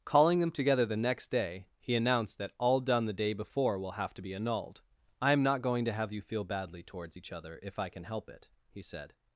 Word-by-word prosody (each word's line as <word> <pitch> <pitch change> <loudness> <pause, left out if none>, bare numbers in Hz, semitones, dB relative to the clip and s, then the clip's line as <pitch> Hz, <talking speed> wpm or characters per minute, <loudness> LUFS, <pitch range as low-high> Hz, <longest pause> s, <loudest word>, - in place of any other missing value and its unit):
Calling 160 +4 +7
them 170 -1 +2
together 140 -5 +4
the 110 -1 -3
next 120 +2 -1
day, 95 +1 -2
he 120 - -1
announced 115 -3 +2
that 100 -1 -6
all 125 +2 +5
done 125 -3 +2
the 105 - -3
day 105 +2 0
before 110 +2 -1
will 95 -1 -6
have 100 -1 -4
to - - -12
be 95 0 -8
annulled. 110 +4 -4 0.4
''I 140 +2 +6
am 140 -1 +5
not 135 -1 +3
going 125 -2 +1
to 115 -1 0
have 110 0 -3
you 105 - -5
feel 105 +1 -5
badly 90 -2 -6
towards 85 -2 -11
each 90 - -12
other, - - -11
if - - -11
I - - -2
can - - -13
help - - -7
it," - - -19 0.2
he - - -14
said. - - -12
115 Hz, 245 wpm, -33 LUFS, 100-125 Hz, 0.4 s, Calling